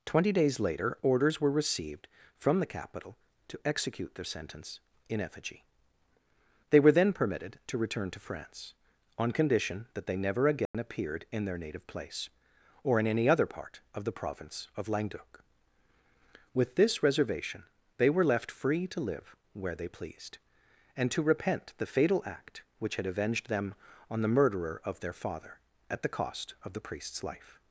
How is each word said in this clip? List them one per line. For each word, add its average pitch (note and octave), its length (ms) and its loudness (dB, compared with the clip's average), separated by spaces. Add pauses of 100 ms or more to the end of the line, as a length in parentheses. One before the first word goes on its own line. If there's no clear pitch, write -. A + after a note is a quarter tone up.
Twenty F3 260 2
days D3+ 280 2
later, F#2 420 0
orders C3 380 2
were D3 120 2
received E2 560 -4 (300)
from E3 220 2
the F3 60 0
capital - 520 -12 (320)
to - 140 -12
execute - 520 -4
their F2+ 100 -10
sentence D#2 540 -12 (300)
in A2 120 -2
effigy. - 420 -10 (1040)
They D3+ 100 10
were D3 120 12
then F3+ 220 4
permitted F#2+ 540 -4
to - 100 -4
return A2 340 -2
to - 80 -14
France, - 540 -12 (440)
on A#2 140 0
condition A#2 600 2
that - 140 -6
they F#2+ 80 -2
never G2 320 0
again A#2+ 320 -2
appeared E2+ 520 -6
in G#2+ 140 -2
their F#2 120 -4
native E2 300 -10
place, - 420 -10 (540)
or B2 160 4
in A2 80 2
any A2+ 220 4
other D3 160 4
part - 360 -14 (120)
of G#2 120 -8
the A2+ 60 -2
province - 640 -10
of G#2 140 -6
Languedoc. - 540 -4 (1120)
With B2+ 220 2
this A3 280 4
reservation B2 600 0 (340)
they B2 120 6
were F3+ 160 4
left B2 260 2
free E3 360 -2
to F3+ 140 -6
live F#2 340 -6 (180)
where F#2 220 -4
they E2+ 120 -6
pleased, - 520 -12 (560)
and B2+ 160 0
to - 100 0
repent D#3 560 2
the A2 80 -2
fatal E3 400 2
act - 380 -12 (160)
which G#2+ 160 -4
had F#2+ 100 -4
avenged G2+ 420 -2
them G2+ 280 -2 (340)
on A2+ 120 -4
the A2 60 0
murderer G#2 560 0
of - 180 -6
their F2 120 -6
father - 460 -8 (300)
at - 120 -6
the - 80 -4
cost - 540 -6
of F#2+ 100 -12
the G#2+ 80 -8
priest's - 420 -10
life. - 340 -12 (120)